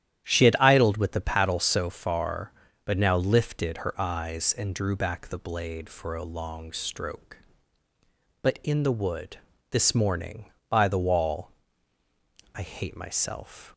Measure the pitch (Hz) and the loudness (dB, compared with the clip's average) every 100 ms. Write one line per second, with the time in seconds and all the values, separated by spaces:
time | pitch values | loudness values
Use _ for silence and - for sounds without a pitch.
0 | _ _ - - 123 - 135 135 113 104 | _ _ -4 6 6 8 6 8 6 4
1 | 101 104 - 98 95 90 - - 87 - | 0 0 0 2 2 2 0 0 -2 -4
2 | 92 85 82 82 98 _ _ _ - 95 | -4 -2 -2 -4 -10 _ _ _ -4 2
3 | 101 90 92 117 - - 82 82 - - | 2 2 4 2 2 -6 -6 -4 -8 -4
4 | 92 85 82 82 - - 101 92 98 98 | -4 -4 -6 -4 -4 -2 -4 -2 -2 0
5 | 92 87 - 90 - 85 82 82 80 - | -2 -4 -8 -10 -6 -6 -6 -8 -10 -10
6 | 85 82 82 85 82 80 80 - - - | -8 -6 -6 -6 -8 -8 -10 -8 -8 -6
7 | 82 - _ - _ _ _ _ _ _ | -8 -8 _ -20 _ _ _ _ _ _
8 | _ _ _ _ 131 - - 147 139 113 | _ _ _ _ -2 -2 -2 0 0 0
9 | 95 80 - - _ _ _ - - 120 | -2 -4 -10 -16 _ _ _ 0 2 2
10 | 104 87 85 120 107 _ _ 113 101 92 | 2 0 -6 -12 -18 _ _ 4 4 2
11 | 90 90 80 78 - _ _ _ _ _ | 2 2 2 -4 -10 _ _ _ _ _
12 | _ _ _ - _ - 87 - 95 - | _ _ _ -20 _ -12 -12 -8 -8 -8
13 | 87 - - - - - - | -8 -4 -4 -6 -12 -20 -20